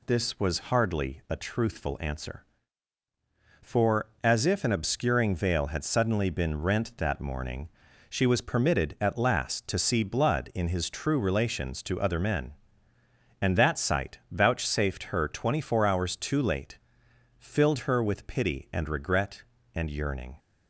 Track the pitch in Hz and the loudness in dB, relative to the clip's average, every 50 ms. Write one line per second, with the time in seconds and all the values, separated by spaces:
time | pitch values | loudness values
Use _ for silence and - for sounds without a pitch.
0 | _ - 120 120 117 - - _ 101 92 82 - - - 127 123 117 92 85 76 | _ 0 0 0 0 -4 -4 _ 0 0 0 -2 -4 0 2 2 2 2 0 -2
1 | 69 67 69 - - _ 80 - - - - - 117 107 - - - 71 71 - | -2 -2 -4 -10 -6 _ -6 -6 -6 -6 -2 0 0 0 -2 -4 -6 -6 -4 -4
2 | 76 76 73 - - - - - _ _ _ _ _ _ _ _ _ _ _ _ | -4 -6 -4 -6 -8 -12 -12 -14 _ _ _ _ _ _ _ _ _ _ _ _
3 | _ _ _ _ _ _ _ _ _ _ - _ - - - 120 117 113 110 107 | _ _ _ _ _ _ _ _ _ _ -20 _ -20 -2 2 4 4 4 4 2
4 | - - _ _ - 113 120 110 120 170 202 196 - 120 107 85 76 - - - | -2 -6 _ _ 2 4 4 4 4 2 0 2 0 0 0 0 0 -4 -4 -2
5 | - 120 123 123 113 104 95 80 101 92 85 78 71 73 78 73 - - - 117 | 0 2 2 4 4 2 2 2 2 2 2 2 0 -2 -4 -6 -6 0 0 0
6 | 113 113 113 104 101 95 78 90 85 82 78 76 78 90 104 110 117 - - - | 2 2 2 0 0 0 0 0 0 0 0 0 0 0 0 0 -2 -4 -6 -2
7 | 87 73 71 - 71 69 65 64 65 64 62 65 73 - _ _ _ - - - | -2 -2 -2 -2 -4 -6 -4 -4 -6 -6 -6 -8 -10 -12 _ _ _ -20 -20 -20
8 | - _ - - 131 123 123 113 - - - 117 120 160 175 117 80 76 - _ | -18 _ -2 0 2 2 2 2 0 -2 0 2 2 4 4 2 0 -2 -2 _
9 | 104 101 - 120 117 127 113 76 65 - - - _ - - 92 - - 127 113 | -2 -2 0 0 0 2 2 0 -2 -4 -8 -10 _ -6 -4 -2 0 0 2 0
10 | 107 98 110 127 147 147 90 67 64 - _ 90 87 85 90 87 82 - - - | 0 0 0 0 2 2 2 0 -4 -6 _ -4 -2 0 0 -2 -2 -4 -8 -4
11 | - 151 156 139 104 95 92 107 117 113 - - 67 65 64 - - - 92 - | -2 -2 0 0 0 2 2 2 0 0 -2 -6 -6 -6 -6 -10 -6 -4 -2 0
12 | - 95 85 82 90 110 104 78 62 64 - - _ _ _ _ _ _ _ _ | 0 0 0 0 0 0 0 -2 -4 -8 -14 -18 _ _ _ _ _ _ _ _
13 | _ _ _ _ _ _ _ _ 101 95 92 95 123 156 160 - - - 85 69 | _ _ _ _ _ _ _ _ 2 2 6 6 4 4 2 -2 -2 0 0 -2
14 | 65 - - - _ _ - 87 101 113 123 - - - - - 104 95 92 - | -2 -6 -12 -20 _ _ 0 4 4 4 4 2 -4 -2 0 0 0 0 -2 -4
15 | - - - 90 78 73 - - - 113 131 160 - - 117 113 107 101 95 90 | -10 -4 -2 -2 -2 -2 -4 -4 -2 -2 -2 -2 -4 0 0 2 4 4 2 2
16 | 90 90 - - - - 139 147 139 101 78 69 - - - - _ _ _ _ | 0 -2 -4 -8 -4 -2 0 0 2 2 0 -2 -4 -12 -20 -20 _ _ _ _
17 | _ _ _ _ _ _ _ _ - - - 147 147 151 156 127 - - 127 123 | _ _ _ _ _ _ _ _ -20 -4 2 2 4 4 2 0 -2 0 0 2
18 | 117 104 98 - - - - - 117 90 69 67 - _ - 90 78 73 78 71 | 2 0 -2 -2 -6 -8 -2 0 2 2 0 -2 -8 _ -4 -4 -2 0 -2 -4
19 | 69 73 90 92 101 - - - - _ _ _ _ _ _ 82 82 78 73 73 | 0 2 2 2 2 0 -6 -18 -20 _ _ _ _ _ _ -4 -2 -2 -2 -2
20 | 73 71 69 64 62 65 65 - _ _ _ _ _ | -2 -2 -4 -4 -8 -10 -14 -18 _ _ _ _ _